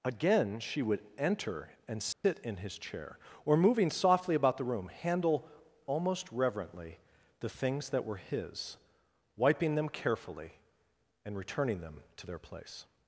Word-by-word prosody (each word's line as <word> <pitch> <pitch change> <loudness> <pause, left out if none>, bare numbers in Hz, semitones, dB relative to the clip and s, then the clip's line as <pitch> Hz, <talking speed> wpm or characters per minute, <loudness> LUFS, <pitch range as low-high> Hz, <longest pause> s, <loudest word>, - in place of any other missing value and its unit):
Again 125 - +3
she 115 +6 -3
would 110 -5 0 0.2
enter 190 +9 -2
and 110 -3 -6
sit 180 - 0
in 115 -4 -6
his 95 +1 -8
chair, - - -10 0.3
or 150 +1 +6
moving 200 +2 +6
softly 180 0 +4
about 135 -3 +4
the 135 - -3
room, 120 -8 -3
handle 165 -2 0 0.4
almost 180 +6 -1
reverently 95 -9 -3 0.4
the - - -4
things 135 +3 -2
that 130 - 0
were 105 -2 -5
his, 95 - -6 0.6
wiping 150 +5 +4
them 150 0 +1
carefully - - -4 0.7
and 105 -1 -7
returning 105 +1 -2
them 80 -3 -13
to - - -13
their - - -8
place. - - -13
135 Hz, 145 wpm, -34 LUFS, 105-165 Hz, 0.7 s, or